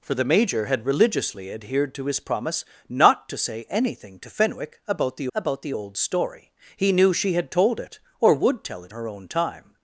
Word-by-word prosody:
For 140 - -4
the 130 0 0
Major 130 - +3
had 130 -2 -2
religiously 135 - +1
adhered 130 +6 -2
to 135 -1 -6
his 140 - +1
promise - - -3 0.2
not - - +5
to - - -7
say 115 +1 -1
anything 200 - -3
to - - -14
Fenwick 215 +1 -2
about 155 -10 -2
the 135 -3 -4
about 135 - -3
the 145 - -5
old 100 -1 -7
story. - - -2 0.2
He 195 0 +2
knew 185 0 +5
she 190 +1 +1
had 175 0 -1
told 205 +6 +2
it, - - -11 0.2
or - - +7
would 250 - +1
tell 90 - -8
it 90 - -19
her 115 0 -8
own 100 -4 -11
time. 170 0 -4
135 Hz, 210 wpm, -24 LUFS, -, 0.2 s, or